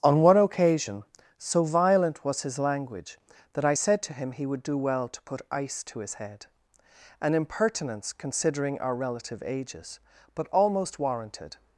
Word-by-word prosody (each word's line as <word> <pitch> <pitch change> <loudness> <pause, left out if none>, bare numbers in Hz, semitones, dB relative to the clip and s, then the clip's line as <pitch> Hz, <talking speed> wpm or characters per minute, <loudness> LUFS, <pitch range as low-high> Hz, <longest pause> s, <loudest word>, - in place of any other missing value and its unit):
On 145 +2 +7
one 180 +4 +10
occasion, 165 - +3 0.3
so 170 - +1
violent 170 0 +3
was 140 -1 -1
his 135 -2 -6
language 140 -4 -4 0.3
that 145 - -4
I 145 0 +4
said 205 +9 +3
to 155 - -5
him 130 -3 -7
he 140 +2 -6
would 135 -2 -5
do 145 -2 -3
well 130 -3 -1
to - - -12
put 135 -1 -9
ice 140 -1 -4
to 120 - -12
his 105 -2 -7
head; 105 -1 -13 0.7
an 150 +1 +1
impertinence, 155 - -1
considering 140 0 -2
our 130 -1 -2
relative 120 -3 -6
ages, 125 -11 -8 0.4
but 160 - -5
almost 195 -3 +2
warranted. 120 -7 -5
140 Hz, 165 wpm, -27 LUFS, 130-160 Hz, 0.7 s, one